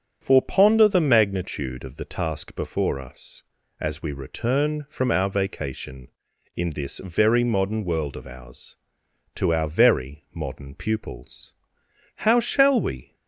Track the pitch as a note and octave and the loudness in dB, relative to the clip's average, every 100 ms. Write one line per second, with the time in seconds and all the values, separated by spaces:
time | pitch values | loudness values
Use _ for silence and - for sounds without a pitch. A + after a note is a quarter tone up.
0 | _ _ - C3+ - - G#3 A3 G#3+ - | _ _ 4 4 4 4 6 6 4 4
1 | D3+ A#2 G#2 G2 F#2 - C2+ C2 - C#2+ | 4 4 4 0 -4 -6 -6 -6 -10 -8
2 | - - E2 D2 - - D#2 - F#2+ C2+ | -8 -2 -2 -2 -6 -6 -4 0 0 -2
3 | B1+ - - - _ _ _ _ D#2 D2+ | -6 -12 -14 -14 _ _ _ _ -4 -2
4 | D#2 C2+ C2+ - A#2 C3+ D3+ D3+ C#3+ - | -4 -6 -6 -4 0 2 0 -2 -8 -2
5 | B2+ F2 G2 G2 G2 - C#2+ C2+ - C2+ | 0 2 2 0 -2 -2 -6 -6 -10 -12
6 | B1+ _ _ _ _ - F2 D2+ C#2 - | -14 _ _ _ _ -4 -2 -2 -6 -6
7 | F#2 G#2+ G#2+ A#2+ A#2+ G#2 F#2+ A2 F2+ D#2+ | -4 2 4 4 2 2 0 -2 -2 -2
8 | D2 C2+ B1+ B1 A#1+ A#1+ - - _ _ | -2 -6 -10 -12 -14 -14 -16 -18 _ _
9 | _ _ _ - F2+ D#2+ D#2 E2 A#2+ D#2 | _ _ _ -2 0 2 0 4 4 4
10 | C2 C#2+ _ E2 D2 B1+ C#2 C#2 - A2 | -4 -14 _ -6 -6 -6 -12 -8 -4 -4
11 | - A#1+ - - - _ _ _ _ _ | -4 -12 -12 -16 -16 _ _ _ _ _
12 | _ - G#3+ A#3+ - - C#4 C4 G#2+ C2 | _ -4 2 2 2 2 4 4 0 -4
13 | - _ | -12 _